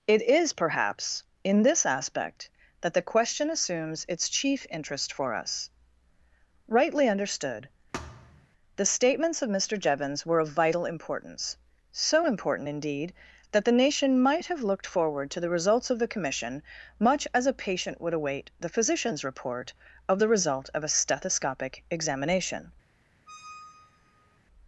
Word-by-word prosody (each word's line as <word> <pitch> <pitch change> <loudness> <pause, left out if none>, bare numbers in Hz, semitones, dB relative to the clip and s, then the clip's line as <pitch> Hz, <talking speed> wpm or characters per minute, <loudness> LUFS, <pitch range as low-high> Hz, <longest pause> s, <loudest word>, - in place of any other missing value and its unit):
It 215 +1 +6
is, 320 -1 +5
perhaps, - - -1 0.2
in 200 +2 +4
this 280 +8 +5
aspect, - - -3 0.3
that 175 -2 -2
the 180 - +3
question 235 - +1
assumes 160 - -2
its 175 -1 0
chief 275 -1 0
interest 145 -4 -5
for - - -3
us. - - -4 1.0
Rightly 285 +4 +4
understood, 200 -2 -2 1.1
the 200 - +2
statements 290 +8 +3
of - - -1
Mister 195 +2 0
Jevons 145 -5 -1
were 165 0 +3
of 160 -1 0
vital 165 +3 +2
importance; 160 - -6 0.4
so 315 +2 +3
important, 160 - -1
indeed, 150 +3 -5 0.4
that 210 -1 +3
the 240 - +4
nation 265 +1 +5
might 285 +6 +3
have 355 -6 -4
looked 195 -2 -2
forward 150 -6 -1
to 180 - -5
the 175 0 -2
results 205 +9 +2
of 255 - +1
the 235 - +1
Commission 140 - -4 0.4
much 275 +6 +4
as 250 +2 +3
a 270 - +3
patient 195 -8 -4
would 170 0 -3
await 140 -4 -4
the 170 0 -6
physician's 230 - 0
report 125 -2 -7 0.3
of 190 +2 +3
the 215 0 +4
result 150 -12 +2
of 155 - -3
a 155 - -2
stethoscopic 135 -9 0
examination. 160 +2 -2
185 Hz, 140 wpm, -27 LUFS, 155-250 Hz, 1.1 s, It